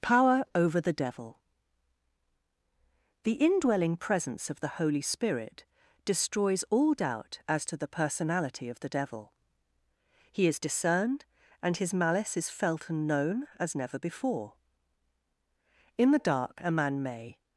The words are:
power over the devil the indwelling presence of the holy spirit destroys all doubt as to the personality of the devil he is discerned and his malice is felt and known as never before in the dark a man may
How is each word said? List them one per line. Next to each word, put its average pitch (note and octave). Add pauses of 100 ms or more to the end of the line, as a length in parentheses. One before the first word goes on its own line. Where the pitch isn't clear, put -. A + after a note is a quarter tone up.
power B3+ (100)
over E3+
the E3
devil B2 (1800)
the A3+
indwelling A#3+
presence -
of D3
the -
holy D3+
spirit C#3+ (420)
destroys G3
all C#4+
doubt B2
as D#3
to -
the D3+
personality D#3
of A#2+
the C3+
devil B2+ (960)
he F#3
is D#3
discerned F#3 (380)
and F3
his F#3
malice F3+
is E3
felt E3
and D#3
known D#3 (100)
as E3
never C3+
before E3+ (1400)
in B3+
the D4+
dark C3+
a F3
man C#3+
may B2 (160)